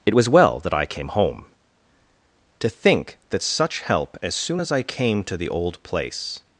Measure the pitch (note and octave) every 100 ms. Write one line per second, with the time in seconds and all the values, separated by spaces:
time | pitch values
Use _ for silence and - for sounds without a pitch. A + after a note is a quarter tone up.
0 | G#2+ A#2 A#2 D#3+ B2 B1 E2+ D#2 D2+ -
1 | D2 G#2 F2+ - - _ _ _ _ _
2 | _ _ _ _ _ _ A2+ - G3+ F3+
3 | - - _ F#2+ - - D#3+ - - E2+
4 | C#2+ - F2+ - - F3 E3+ C#3 - -
5 | B2 G#2 F#2+ F2+ E2+ E2+ F2 - - E2+
6 | B1+ - - - _